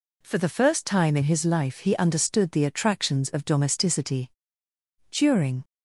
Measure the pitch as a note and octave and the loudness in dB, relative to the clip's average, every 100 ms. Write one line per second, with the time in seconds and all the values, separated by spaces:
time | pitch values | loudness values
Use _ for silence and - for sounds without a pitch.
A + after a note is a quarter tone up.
0 | _ _ - G3 F3 - C4+ E4 - G3 | _ _ -6 -4 -2 2 2 0 -2 0
1 | D#3+ D3 C#3+ E3 E3+ E3 C3+ - G3 - | 2 2 2 0 0 0 -2 -4 -2 2
2 | F3 D#3 - A3 F#3 D3+ C#3+ - A3 F#3+ | 0 0 0 0 0 0 0 0 -2 -2
3 | - C3+ C3+ C#3+ D3 D3 C#3+ - F#3+ D#3+ | -2 -2 -2 -4 0 0 0 0 0 -2
4 | C#3+ C3 B2+ _ _ _ _ _ _ _ | -4 -6 -6 _ _ _ _ _ _ _
5 | _ - D4 A#3 C3+ C3 - _ | _ 0 2 4 2 -2 -8 _